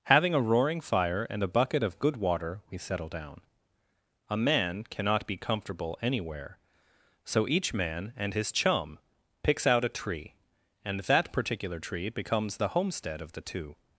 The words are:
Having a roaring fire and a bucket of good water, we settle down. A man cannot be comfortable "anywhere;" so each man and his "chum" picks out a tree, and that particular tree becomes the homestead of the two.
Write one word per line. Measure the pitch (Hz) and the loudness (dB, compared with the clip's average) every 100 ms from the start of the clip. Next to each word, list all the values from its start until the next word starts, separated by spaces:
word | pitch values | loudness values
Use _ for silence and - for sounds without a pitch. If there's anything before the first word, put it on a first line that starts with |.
Having | - 139 175 | 8 6 8
a | 156 | 2
roaring | 110 113 143 165 | 4 4 4 -2
fire | - 104 87 92 113 | 2 2 4 0 -2
and | 107 | -2
a | 98 | 2
bucket | 113 131 151 | 2 2 2
of | 107 - | 0 0
good | 147 131 | -2 2
water, | 95 85 82 101 _ | 0 0 -2 -8 _
we | 92 | -10
settle | - 90 80 | -4 -4 -4
down. | 82 73 76 _ _ _ _ _ _ _ _ _ | -8 -10 -14 _ _ _ _ _ _ _ _ _
A | 107 | 0
man | 123 151 90 92 | 2 2 0 -4
cannot | 110 - 101 107 - | -8 -4 0 0 -2
be | 98 | -6
comfortable | - 110 - 87 82 - | -2 -4 -4 -6 -6 -2
"anywhere;" | 120 131 82 76 71 - _ _ _ _ _ _ | -2 -2 -4 -8 -10 -14 _ _ _ _ _ _
so | - 117 110 | 0 0 2
each | 165 - | 0 0
man | 107 85 80 104 110 | -2 -2 -2 -6 -4
and | 101 | -2
his | 101 107 | -2 -2
"chum" | - 190 139 76 78 _ _ _ _ | 0 2 2 -2 -12 _ _ _ _
picks | - 147 139 | 0 2 4
out | 120 | 4
a | 120 | 2
tree, | - - 82 71 _ _ _ _ _ | -4 -6 -6 -8 _ _ _ _ _
and | 104 98 | -6 -6
that | 95 147 - | 2 2 2
particular | - 110 113 92 82 | -2 -2 -4 -4 -6
tree | - 90 95 | -6 -4 -4
becomes | 110 95 110 107 - | -6 -2 -2 -2 -2
the | 101 | 0
homestead | 175 196 - 85 78 | 0 0 -4 -8 -8
of | 78 | -8
the | - | -10
two. | - 95 76 - _ | -8 -8 -8 -12 _